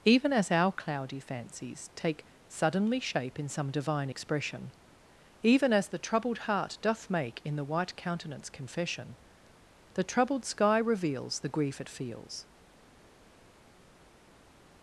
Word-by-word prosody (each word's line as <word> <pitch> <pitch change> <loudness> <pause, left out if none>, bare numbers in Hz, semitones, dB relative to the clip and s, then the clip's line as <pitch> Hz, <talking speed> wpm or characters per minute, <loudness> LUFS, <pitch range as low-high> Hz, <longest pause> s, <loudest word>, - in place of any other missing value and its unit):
Even 255 +6 +8
as 210 -8 +4
our 175 +3 +6
cloudy 140 -6 -5
fancies 125 -2 -10
take 160 -3 -2 0.3
Suddenly 195 +10 +2
shape 130 - -2
in 150 - -4
some 140 0 -3
divine 145 -1 -1
expression, 130 - -4 0.7
Even 265 +4 +7
as 205 -2 +5
the 180 -3 -5
troubled 225 +5 0
heart 200 -4 -1
doth 220 -1 0
make 150 -10 -1
In 150 -1 -3
the 145 - -3
white 170 +5 -1
countenance 170 -5 -6
confession, 160 +6 -5 0.8
The 185 - +1
troubled 250 +5 +2
sky 210 +1 +5
reveals 190 - 0
The 150 - -4
grief 140 -2 -1
it - - -9
feels. 120 -5 -9
170 Hz, 130 wpm, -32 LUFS, 140-215 Hz, 0.8 s, Even